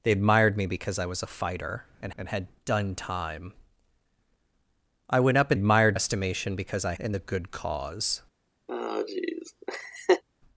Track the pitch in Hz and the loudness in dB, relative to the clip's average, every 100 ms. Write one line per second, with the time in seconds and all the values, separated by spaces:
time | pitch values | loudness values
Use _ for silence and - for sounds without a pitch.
0 | 117 101 101 110 110 104 95 92 - 98 | 2 4 6 6 6 4 -2 -4 -4 -4
1 | 90 90 - - 90 90 80 - - _ | -4 -6 -8 -6 -6 -4 -8 -10 -12 _
2 | 104 - 98 117 110 _ - 107 101 92 | -12 -10 -6 -6 -8 _ -2 0 0 -4
3 | - 90 82 78 90 - _ _ _ _ | -6 -6 -6 -8 -14 -18 _ _ _ _
4 | _ _ _ _ _ _ _ _ _ _ | _ _ _ _ _ _ _ _ _ _
5 | - 127 131 131 139 101 101 107 110 104 | 0 4 6 4 4 2 6 6 6 4
6 | - 104 95 90 113 95 90 101 95 87 | -2 -2 -2 -2 -4 -4 -4 -4 -4 -4
7 | 110 101 - 95 85 - 85 76 69 92 | -4 -4 -2 -4 -4 -8 -6 -4 -6 -6
8 | - - _ _ _ _ - 120 58 53 | -4 -4 _ _ _ _ -10 -8 -4 -4
9 | - - - - - _ - - - - | -4 -4 -4 -6 -12 _ -10 -10 -12 -6
10 | - - _ _ _ | 4 4 _ _ _